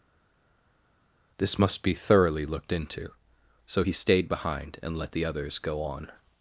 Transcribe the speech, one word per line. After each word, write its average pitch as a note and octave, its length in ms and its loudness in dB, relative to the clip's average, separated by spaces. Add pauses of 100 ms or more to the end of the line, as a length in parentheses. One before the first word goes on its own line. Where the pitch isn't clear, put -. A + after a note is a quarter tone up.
(1400)
This - 200 2
must G2 240 4
be F2+ 140 0
thoroughly E2 500 4
looked D2+ 260 -6
into." E2 380 -6 (560)
So - 160 0
he F#2 140 2
stayed F#2 340 4
behind D2 560 -6
and D#2+ 140 -4
let - 160 -8
the E2 100 -2
others D2+ 360 -4
go D2+ 220 -4
on. D2+ 300 -8 (300)